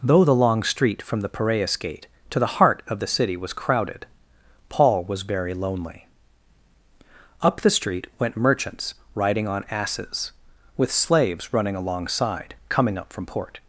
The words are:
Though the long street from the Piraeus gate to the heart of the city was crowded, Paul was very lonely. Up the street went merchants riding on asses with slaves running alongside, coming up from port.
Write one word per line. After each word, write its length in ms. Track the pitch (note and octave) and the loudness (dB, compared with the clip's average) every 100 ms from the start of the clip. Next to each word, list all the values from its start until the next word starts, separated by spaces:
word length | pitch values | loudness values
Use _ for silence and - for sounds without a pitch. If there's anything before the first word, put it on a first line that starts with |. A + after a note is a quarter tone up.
Though 200 | B2+ E3 | 6 6
the 100 | D#3+ | 6
long 300 | B2+ A#2+ A2+ | 6 4 2
street 380 | - - B2+ G2 | -2 0 0 0
from 200 | - A2 | -6 -4
the 80 | G2 | -4
Piraeus 480 | - A2 A2 F#2 - | -2 -2 0 -2 -4
gate 300 | E2+ D2 - _ - | -6 -10 -18 _ -6
to 80 | - | -2
the 180 | A#2+ - | -2 4
heart 240 | F3 - - | 4 4 -6
of 140 | G#2 | -6
the 80 | G#2 | -4
city 280 | - A2 F2+ | 0 -2 -2
was 160 | F#2 | -8
crowded, 540 | - - B2 G2+ - - _ _ _ _ _ _ | -6 0 0 0 -8 -16 _ _ _ _ _ _
Paul 340 | - C#3 G2 | 4 4 4
was 200 | F#2 G2 | -2 -6
very 300 | G2 G2 F2+ | -4 -4 -4
lonely. 540 | F#2 F#2+ F#2+ E2 - _ _ _ _ _ _ _ _ _ _ - - - _ | -4 -4 -4 -8 -12 _ _ _ _ _ _ _ _ _ _ -20 -20 -20 _
Up 180 | F3 - | 0 4
the 100 | G#3+ | 2
street 380 | - G#2 F2+ - _ | 2 -2 -6 -8 _
went 200 | A#2 A2 | -4 2
merchants 560 | B2+ C3+ - - - - _ | 2 2 -4 -8 -12 -12 _
riding 320 | - G2+ G#2+ G#2+ | -2 0 2 -2
on 200 | G2 - | -4 -4
asses 640 | G#2+ G2+ - - - - _ - _ _ - | -6 -6 -6 -8 -10 -10 _ -20 _ _ -2
with 120 | C3 | -2
slaves 600 | - - E3 A2 E2+ - | 0 2 2 2 -2 -2
running 240 | A#2 G2+ F#2+ | -2 0 -2
alongside, 760 | F#2 F2+ F2 - A#2 F2 - - - | -4 -4 -4 -2 -2 -4 -10 -20 -2
coming 280 | - A#2+ F#2+ | 2 2 0
up 140 | - | -8
from 140 | - F2+ | -12 -8
port. 320 | - F2+ - | -6 -8 -14